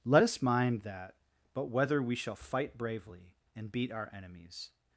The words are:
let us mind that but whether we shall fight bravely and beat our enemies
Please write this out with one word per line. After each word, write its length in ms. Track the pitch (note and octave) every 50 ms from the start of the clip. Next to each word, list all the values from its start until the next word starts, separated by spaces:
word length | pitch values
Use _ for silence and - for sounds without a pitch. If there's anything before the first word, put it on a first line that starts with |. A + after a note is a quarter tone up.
| _
let 200 | A#2+ C#3 D#3
us 200 | A3+ A#3 - -
mind 400 | C3+ B2+ A#2+ B2 B2 B2 A#2+ A2
that 340 | G2+ G#2 F#2+ F#2 F#2 F#2+ _ _ _ _ _ _ _ _ _
but 120 | C3+ C#3+
whether 360 | C#3 A2+ B2+ C#3 C3+ D3+ C#3+
we 140 | C3 A#2+ B2
shall 200 | - - A#2 G#2
fight 440 | - - - - C3 C#3+ - -
bravely 580 | - A#2+ A2+ A2+ G#2+ - F2 F2+ F2+ F2+ F2+ _ _ _ _ _
and 160 | G#2+ A2 G#2
beat 200 | - B2 B2 B2
our 200 | A2+ A2 G#2+ - -
enemies 560 | G2+ F#2+ F2+ F2+ F2 E2+ F2 - - - - _ _ _ _ _